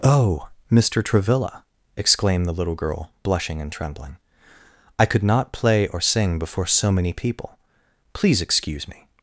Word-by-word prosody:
"Oh! 130 - +3 0.2
Mister 115 -1 +3
Travilla!" 115 +5 0 0.3
exclaimed 90 -3 +3
the 85 - -3
little 85 -1 -4
girl, 80 0 -6
blushing 85 -5 -2
and 75 0 -9
trembling, 75 -2 -11 0.8
"I - - +6
could 105 - 0
not 115 +5 +2
play 110 -5 +2
or 90 - -8
sing 90 -2 +1
before 85 +3 -5
so 100 +4 +4
many 90 -2 0
people. 120 +4 -7 0.5
Please - - +2
excuse 75 -2 -1
me." - - -20
95 Hz, 150 wpm, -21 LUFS, 85-110 Hz, 0.8 s, I